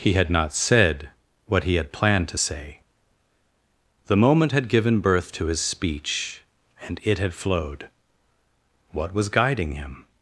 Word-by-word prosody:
He 105 - +2
had 90 -2 +1
not 80 -3 +1
said 80 -10 +3 0.4
what - - 0
he 90 +1 0
had 80 -4 -3
planned 100 -5 +1
to - - -5
say. - - -4 1.2
The - - +2
moment 145 +7 +5
had 135 -5 0
given 115 -1 +2
birth 90 -2 +1
to 80 - -5
his 80 -1 -2
speech, 75 -3 -4 0.4
and 85 -1 -10
it 105 -2 0
had 95 -3 -3
flowed. 80 -6 -5 1.0
What 80 +3 -6
was 105 0 -1
guiding 100 - +1
him? 70 -2 -13
90 Hz, 155 wpm, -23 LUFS, 80-105 Hz, 1.2 s, moment